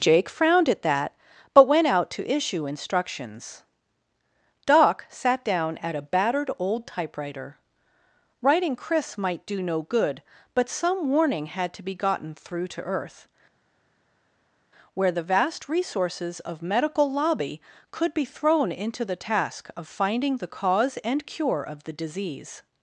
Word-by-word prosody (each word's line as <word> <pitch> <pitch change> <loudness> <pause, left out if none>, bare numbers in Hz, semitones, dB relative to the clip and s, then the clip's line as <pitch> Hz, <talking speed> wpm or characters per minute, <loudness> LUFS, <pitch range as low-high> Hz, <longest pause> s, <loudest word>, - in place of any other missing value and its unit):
Jake 165 +4 +6
frowned 330 +1 +5
at 245 - +2
that, 145 -3 0 0.4
but 275 -2 +12
went 310 +3 +5
out 180 - +3
to - - -5
issue 265 - -1
instructions. 140 - -5 1.0
Doc 305 +2 +6
sat 255 0 0
down 165 -6 0
at 165 -1 -5
a 145 - -4
battered 220 - +1
old 215 +7 -2
typewriter. 145 - -8 0.8
Writing 290 +1 +3
Chris 315 -4 -2
might 185 -4 -3
do 200 -2 -4
no 165 -3 -2
good, 225 +9 -1 0.3
but 250 -1 +1
some 345 -4 -1
warning 275 - +2
had 180 +1 -4
to 200 - -14
be 190 +1 -6
gotten 180 -4 -2
through 175 +3 -7
to - - -9
Earth, - - -6 1.7
where 190 -1 +2
the 170 -1 -3
vast 195 - +1
resources 180 - -2
of 170 -1 -10
Medical 280 - +2
Lobby 300 +4 -1 0.3
could 330 -1 -2
be 300 -4 0
thrown 305 +2 +2
into 225 +4 -5
the 185 -2 -4
task 210 0 -2
of 165 -2 -10
finding 240 - 0
the 180 - -7
cause 200 +10 +1
and 280 +5 -1
cure 305 -4 -2
of 150 0 -11
the 160 - -9
disease. 160 0 -8
195 Hz, 145 wpm, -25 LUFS, 170-280 Hz, 1.7 s, but